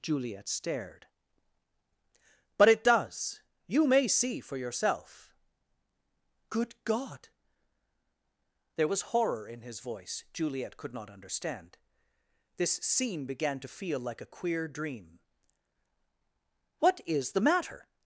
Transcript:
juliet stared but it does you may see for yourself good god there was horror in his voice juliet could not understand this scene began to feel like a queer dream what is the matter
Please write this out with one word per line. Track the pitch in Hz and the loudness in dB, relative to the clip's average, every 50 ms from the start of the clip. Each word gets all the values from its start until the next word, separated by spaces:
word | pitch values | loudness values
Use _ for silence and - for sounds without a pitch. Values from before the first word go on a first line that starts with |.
juliet | - 165 151 139 123 120 101 98 101 | 0 0 -2 -2 -2 -6 -8 -8 -8
stared | - - - - 170 151 123 101 87 - - - _ _ _ _ _ _ _ _ _ _ _ _ _ _ _ _ _ _ _ _ _ _ _ _ _ _ _ _ _ _ | -8 -8 -6 -4 -4 -4 -4 -6 -8 -12 -18 -20 _ _ _ _ _ _ _ _ _ _ _ _ _ _ _ _ _ _ _ _ _ _ _ _ _ _ _ _ _ _
but | - 202 220 | 8 8 8
it | 220 220 - | 8 6 6
does | 240 240 208 131 101 - - - - - - _ _ _ _ _ | 6 6 6 4 -2 -8 -8 -8 -8 -8 -10 _ _ _ _ _
you | - 190 294 320 | 0 2 4 6
may | 269 254 277 277 | 6 6 6 6
see | 202 - - 240 262 226 135 | 4 2 2 2 0 -2 -6
for | - - 143 | -6 -6 -6
yourself | 131 127 123 120 - 214 208 135 90 - - - - - - _ _ _ _ _ _ _ _ _ _ _ _ _ _ _ _ _ _ _ _ _ _ _ _ | -6 -4 -4 -4 0 2 2 2 0 -4 -18 -20 -20 -20 -20 _ _ _ _ _ _ _ _ _ _ _ _ _ _ _ _ _ _ _ _ _ _ _ _
good | - 226 240 240 - _ _ | -2 -2 -2 -2 -6 _ _
god | - 220 240 269 214 143 - - - _ _ _ _ _ _ _ _ _ _ _ _ _ _ _ _ _ _ _ _ _ _ _ _ _ _ _ _ _ | -2 -2 -2 -2 -8 -14 -18 -20 -20 _ _ _ _ _ _ _ _ _ _ _ _ _ _ _ _ _ _ _ _ _ _ _ _ _ _ _ _ _
there | - 156 | 0 2
was | 156 196 185 - - - | 2 2 -2 -4 0 0
horror | 240 233 185 127 110 104 | 2 2 2 0 -4 -6
in | 107 120 120 | -10 -12 -12
his | 110 123 113 - | -12 -12 -12 -10
voice | - 127 113 98 90 - - - - - - | -8 -8 -8 -8 -8 -10 -12 -12 -12 -14 -6
juliet | - 160 151 135 135 123 104 - | -4 -4 -2 -2 -4 -6 -8 -10
could | - - - 120 | -10 -12 -8 -8
not | 120 107 104 | -8 -10 -10
understand | 101 98 95 92 - - - 165 131 101 85 - - _ _ _ _ _ _ _ _ _ _ _ _ _ _ _ _ | -16 -18 -10 -8 -8 -6 -4 -6 -6 -6 -10 -18 -20 _ _ _ _ _ _ _ _ _ _ _ _ _ _ _ _
this | - 180 - - | -2 0 0 0
scene | - - - - - 262 240 190 156 135 | -2 -2 -2 0 0 0 0 -2 -4 -4
began | 127 135 - 151 147 139 131 | -6 -4 -2 -2 -2 -2 -4
to | 139 | -8
feel | 131 - - 196 180 151 127 | -12 -12 -8 -4 -4 -4 -2
like | 123 123 117 - | -2 -6 -6 -8
a | - | -12
queer | _ - - - 175 165 165 160 | _ -12 -6 -4 -2 -2 -2 -4
dream | 151 131 147 156 151 135 110 90 80 85 - _ _ _ _ _ _ _ _ _ _ _ _ _ _ _ _ _ _ _ _ _ _ _ _ _ _ _ _ _ _ _ _ | -6 -6 -6 -6 -6 -8 -10 -14 -18 -20 -20 _ _ _ _ _ _ _ _ _ _ _ _ _ _ _ _ _ _ _ _ _ _ _ _ _ _ _ _ _ _ _ _
what | - 359 359 - - | 4 4 4 4 -4
is | 165 160 143 127 - - | 0 0 0 0 0 0
the | 196 | 4
matter | 208 285 349 359 - - - - - _ _ _ _ | 4 4 4 4 0 -4 -10 -16 -18 _ _ _ _